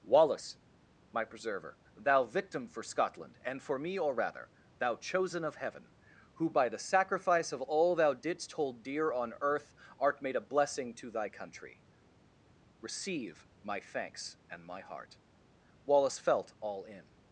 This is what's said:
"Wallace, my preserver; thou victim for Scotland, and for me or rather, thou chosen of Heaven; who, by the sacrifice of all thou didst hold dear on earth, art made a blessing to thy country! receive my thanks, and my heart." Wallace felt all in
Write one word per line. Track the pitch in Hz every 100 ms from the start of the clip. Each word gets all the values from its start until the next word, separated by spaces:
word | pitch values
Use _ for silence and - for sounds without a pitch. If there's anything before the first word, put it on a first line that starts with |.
"Wallace, | - 139 156 101 - - _ _ _ _ _
my | 117
preserver; | 113 113 110 98 78 - _
thou | - 123 135
victim | 117 170 190 151 117
for | -
Scotland, | 104 - 107 - 80 -
and | 127 135
for | - 135
me | 160 190
or | 151
rather, | 117 95 67 58 _ _ _
thou | 123
chosen | 113 - 190 185 170
of | 156 -
Heaven; | 120 - - _ - - - -
who, | 160
by | 151 123
the | 95
sacrifice | - 190 190 190 - 170 156
of | 139
all | 131 151 175
thou | 165 156
didst | 123 151 175 -
hold | - 139 120
dear | 127 147 156
on | 123 117 -
earth, | 143 147 - - - -
art | 139 143
made | 139
a | 123
blessing | 107 143 143 - 123
to | 117 123
thy | 110 101
country! | - 87 - 67 62 _ _ _ _ _ _ _ _ _ _
receive | 110 - 202 165 101 76 - _
my | 104 101
thanks, | - 131 95 - - - _
and | 87
my | 85 92
heart." | - 78 57 - _ _ _ _ _ _ -
Wallace | 143 135 -
felt | - 123 - _
all | 107 98
in | 92 98 - _ _